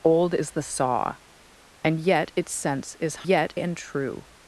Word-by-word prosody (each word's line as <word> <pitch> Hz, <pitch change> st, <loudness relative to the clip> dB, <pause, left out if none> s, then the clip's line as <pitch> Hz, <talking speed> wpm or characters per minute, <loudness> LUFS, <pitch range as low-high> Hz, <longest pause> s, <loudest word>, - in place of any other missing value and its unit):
Old 165 Hz, +2 st, +6 dB
is 150 Hz, -, 0 dB
the 155 Hz, -, -3 dB
saw, 130 Hz, -2 st, 0 dB, 0.7 s
and 160 Hz, 0 st, +3 dB
yet 185 Hz, +4 st, +3 dB
its 180 Hz, -, -1 dB
sense 140 Hz, -4 st, -2 dB
is 160 Hz, +1 st, -4 dB
yet 185 Hz, +3 st, +3 dB
and 175 Hz, -1 st, -3 dB
true. 140 Hz, -5 st, -5 dB
160 Hz, 160 wpm, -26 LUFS, 145-175 Hz, 0.7 s, Old